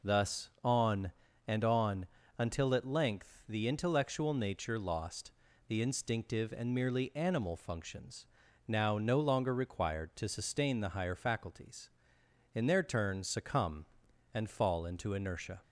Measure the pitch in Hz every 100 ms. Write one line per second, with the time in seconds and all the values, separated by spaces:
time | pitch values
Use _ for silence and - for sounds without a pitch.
0 | 98 104 98 - - _ 120 120 113 101
1 | 95 - _ _ - 110 113 117 107 98
2 | 90 - - - 117 - 135 127 131 147
3 | 139 98 - - - 110 113 147 175 156
4 | 131 - 151 143 101 98 - 113 92 82
5 | 80 - - _ _ _ _ 110 120 131
6 | - 113 110 110 113 - 120 123 127 127
7 | 131 147 175 170 92 85 - 85 - -
8 | 90 - - - - _ - 110 107 107
9 | 110 135 151 131 127 127 127 - 82 78
10 | 80 - 107 - - - 143 120 98 98
11 | 90 90 123 113 110 - - - - _
12 | _ _ _ _ _ 113 123 185 165 117
13 | 101 95 92 - - 143 90 76 - -
14 | _ _ _ 110 110 - 104 85 85 87
15 | 107 98 98 87 - 92 _